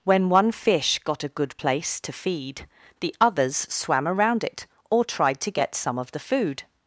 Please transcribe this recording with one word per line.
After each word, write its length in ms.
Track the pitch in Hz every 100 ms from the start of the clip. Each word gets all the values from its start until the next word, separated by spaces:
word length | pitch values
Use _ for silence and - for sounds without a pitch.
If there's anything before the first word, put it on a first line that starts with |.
When 260 | 190 190 185
one 220 | 185 220
fish 480 | - - 170 - -
got 240 | - 147
a 60 | 147
good 280 | - 139
place 440 | - 143 135 - -
to 120 | -
feed 540 | - 185 170 135 135 - _ - _
the 140 | 175 -
others 380 | 233 160 131 - -
swam 380 | - - 135 151
around 360 | 190 214 233
it 240 | 147 - - _ _
or 140 | 226
tried 380 | 233 - 147 165
to 100 | -
get 240 | 170 139 -
some 220 | 143 123
of 140 | 127
the 80 | 147
food. 440 | - 269 185 135 - _